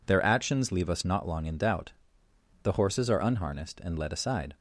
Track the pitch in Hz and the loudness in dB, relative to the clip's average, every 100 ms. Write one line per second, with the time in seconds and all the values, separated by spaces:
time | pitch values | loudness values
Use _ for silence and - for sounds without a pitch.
0 | - 95 101 120 - 139 127 92 85 85 | 4 4 4 2 2 0 0 0 0 0
1 | 87 92 - 80 80 78 110 87 - - | 0 0 0 -4 -4 0 0 0 -6 -20
2 | _ _ _ _ _ _ 104 95 98 - | _ _ _ _ _ _ 0 2 2 2
3 | 120 98 107 123 78 71 76 - 87 80 | 2 2 2 0 -2 -4 -10 -10 -6 -4
4 | 76 - 127 120 71 71 | -4 -4 -2 -4 -4 -10